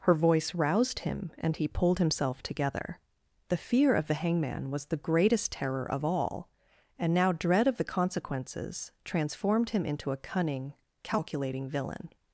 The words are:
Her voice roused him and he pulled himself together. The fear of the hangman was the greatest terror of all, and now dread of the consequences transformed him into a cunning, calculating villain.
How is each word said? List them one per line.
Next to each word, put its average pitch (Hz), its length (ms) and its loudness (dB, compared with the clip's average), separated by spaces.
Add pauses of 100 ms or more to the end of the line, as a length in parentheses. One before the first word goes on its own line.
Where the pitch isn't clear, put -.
Her 180 120 6
voice 160 420 4
roused 175 440 2
him - 380 -4
and 160 180 0
he 151 120 -2
pulled 180 320 2
himself 156 440 0
together. - 580 -4 (500)
The 165 80 2
fear 254 380 4
of 156 120 2
the 151 60 2
hangman 147 580 0
was 147 140 -4
the 165 100 -2
greatest 175 560 2
terror 131 380 -4
of 139 140 -2
all, 165 460 -2 (480)
and 165 160 2
now 180 180 4
dread 175 360 2
of 254 100 0
the 165 60 -2
consequences - 1080 -4 (120)
transformed 202 680 0
him 196 140 0
into 147 260 -4
a 135 60 -2
cunning, 143 560 -4 (300)
calculating 135 640 -4
villain. 139 420 -6 (240)